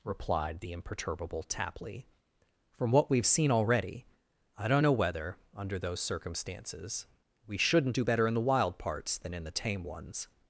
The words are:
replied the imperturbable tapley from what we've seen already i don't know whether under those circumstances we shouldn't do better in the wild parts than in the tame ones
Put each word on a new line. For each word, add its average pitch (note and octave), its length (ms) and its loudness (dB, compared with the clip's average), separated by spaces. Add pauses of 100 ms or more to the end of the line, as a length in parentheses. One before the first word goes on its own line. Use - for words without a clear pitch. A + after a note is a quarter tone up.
replied D#2+ 560 -2
the F2+ 120 -8
imperturbable E2+ 720 -6
tapley - 640 -8 (640)
from A#2+ 200 -2
what C#3+ 180 6
we've B2 180 4
seen D3+ 260 4
already A2+ 560 2 (500)
i G#2 120 -4
don't C#3 160 4
know D3 100 6
whether F2 440 0 (180)
under G2+ 240 -4
those F2+ 220 -4
circumstances - 1040 -8 (400)
we G#2 120 -6
shouldn't C3 360 4
do B2+ 100 2
better A2+ 220 4
in A2+ 80 2
the A#2 60 4
wild A#2 380 2
parts - 400 -4
than F2 160 -8
in E2+ 100 -6
the F2+ 60 -6
tame G2 340 -4
ones D#2 440 -10 (220)